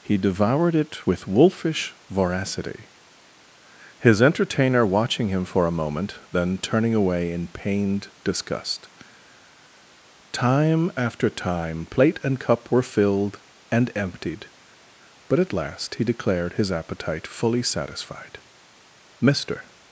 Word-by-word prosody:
He 105 - +1
devoured 105 - +2
it 155 0 -2
with 90 -2 -1
wolfish 160 - +3
voracity, 95 0 -3 1.1
his 115 -1 +6
entertainer 130 - +4
watching 110 +4 +1
him 95 -2 -2
for 90 -1 +1
a 85 - -1
moment, 80 +4 -4
then 90 +1 0
turning 115 +2 +1
away 90 -4 +1
in 85 0 -6
pained 100 0 -3
disgust. - - -3 1.4
Time 155 +8 +2
after 120 -3 -1
time 80 -2 -5
plate 155 +7 +4
and 135 -2 -1
cup 120 0 0
were 125 +1 +4
filled 100 -5 +1 0.3
and 120 +1 +3
emptied, 100 -3 -6 0.8
but - - +3
at - - -1
last - - -5
he 120 - 0
declared 95 -7 -1
his 105 -4 -1
appetite 80 -3 -5
fully 120 +1 -1
satisfied. - - -5 0.8
Mister. - - +1
105 Hz, 120 wpm, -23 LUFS, 95-125 Hz, 1.4 s, his